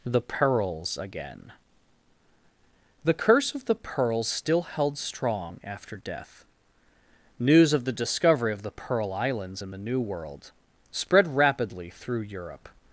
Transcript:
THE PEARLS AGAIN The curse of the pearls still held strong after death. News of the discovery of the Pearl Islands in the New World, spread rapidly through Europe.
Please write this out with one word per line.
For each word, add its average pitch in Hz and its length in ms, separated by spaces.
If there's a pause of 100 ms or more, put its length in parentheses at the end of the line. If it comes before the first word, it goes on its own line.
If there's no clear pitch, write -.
THE 120 160
PEARLS 101 760
AGAIN 71 520 (1500)
The 160 100
curse 233 400
of 277 140
the 233 80
pearls 117 520
still 170 360
held 147 340
strong 98 680
after 101 320
death. - 480 (960)
News 151 320
of 135 140
the 127 80
discovery 120 580
of 101 120
the 107 80
Pearl 107 420
Islands 101 480
in 95 140
the 95 60
New 117 220
World, 85 520 (400)
spread 180 420
rapidly 104 560
through 120 300
Europe. 90 480 (240)